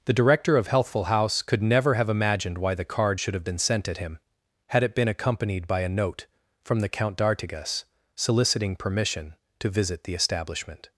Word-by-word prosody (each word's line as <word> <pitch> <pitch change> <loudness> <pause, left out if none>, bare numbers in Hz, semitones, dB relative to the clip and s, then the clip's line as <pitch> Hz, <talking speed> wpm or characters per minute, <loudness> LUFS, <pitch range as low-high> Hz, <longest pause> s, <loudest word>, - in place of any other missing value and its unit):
The 130 - +3
director 145 +5 +5
of - - +2
Healthful 125 -6 +1
House 110 +1 +2
could - - 0
never 130 +6 +4
have 120 -2 +1
imagined 105 -4 0
why 95 +1 -1
the 90 -1 -5
card 100 -1 0
should 95 - -2
have 95 - -5
been 90 0 -6
sent 110 +1 +1
at - - -5
him, 80 -2 -9 0.5
had 125 - +3
it 120 -4 0
been 120 -3 +2
accompanied 105 -5 -2
by 95 0 0
a 90 - -2
note 95 -2 -3 0.4
from 115 - 0
the 100 - 0
Count 110 -5 -3
d'Artigas 105 -1 -1 0.3
soliciting 115 -5 +2
permission 95 -6 -3 0.2
to - - -2
visit 95 -5 -2
the 90 - -6
establishment. 90 - -2
105 Hz, 190 wpm, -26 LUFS, 95-115 Hz, 0.5 s, director